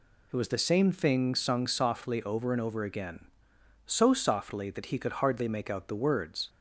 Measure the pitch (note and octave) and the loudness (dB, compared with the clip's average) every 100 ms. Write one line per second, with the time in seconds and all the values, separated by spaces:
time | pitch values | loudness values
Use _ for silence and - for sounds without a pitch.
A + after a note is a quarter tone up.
0 | _ - _ B2+ A2+ A#2+ - F3 F#3+ E3+ | _ -20 _ -4 -2 -2 4 6 4 4
1 | D3+ B2+ B2+ B2+ - B2 B2 - B2+ A#2+ | 2 4 2 0 0 0 0 2 0 0
2 | - A#2 G2+ A2 B2 B2 A2+ A2 G#2 G#2 | -4 -4 -2 -2 0 -2 -2 -2 -4 -6
3 | F#2 E2 - _ _ _ _ _ - - | -8 -10 -18 _ _ _ _ _ -4 4
4 | A#3+ B3+ - G#2 - G#2 G2+ G2+ - C3 | 4 6 2 0 -2 -6 -6 -8 -6 -4
5 | A#2+ - C#3 A#2+ A#2 G#2+ G2+ G2 - G#2 | -4 0 0 0 -2 -4 -4 -8 -6 -2
6 | C#3+ B2+ D#2+ - - _ | 0 0 -4 -8 -10 _